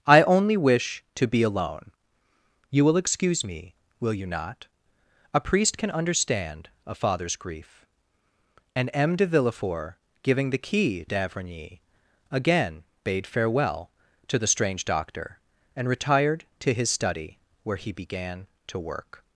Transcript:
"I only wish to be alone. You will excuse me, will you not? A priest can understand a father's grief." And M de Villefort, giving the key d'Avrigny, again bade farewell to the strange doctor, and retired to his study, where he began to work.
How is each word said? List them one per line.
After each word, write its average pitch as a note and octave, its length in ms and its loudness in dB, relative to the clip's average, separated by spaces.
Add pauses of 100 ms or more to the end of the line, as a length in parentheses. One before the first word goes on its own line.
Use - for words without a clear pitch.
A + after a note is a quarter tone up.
"I D3+ 160 10
only G3 340 4
wish C3 460 2 (120)
to B2+ 120 2
be A2+ 160 4
alone. G2 480 -2 (760)
You C#3+ 160 4
will D#3 120 4
excuse F3+ 460 0
me, F2 320 -10 (240)
will A2+ 140 -2
you G2 120 -6
not? E2+ 420 -6 (680)
A - 80 2
priest - 360 0
can G#3 140 -4
understand A#2 800 -4 (160)
a G#2 100 -8
father's F2+ 400 -2
grief." - 500 -14 (920)
And B2+ 180 0
M D3 220 2
de F#3+ 100 2
Villefort, G#2+ 680 0 (280)
giving C3 260 2
the C3 80 -2
key B2+ 480 -2
d'Avrigny, F2+ 760 -6 (500)
again C3 540 0 (200)
bade F#2+ 220 -2
farewell A2+ 640 -2 (360)
to B2+ 120 0
the G#2+ 80 0
strange F#2+ 380 0
doctor, E2 540 -4 (380)
and B2+ 100 -4
retired C#3+ 580 0 (160)
to C3+ 120 0
his A2+ 180 -2
study, E2 480 -4 (240)
where G2+ 140 -4
he G2+ 160 -10
began F2+ 560 -10 (180)
to - 120 -8
work. - 440 -10 (140)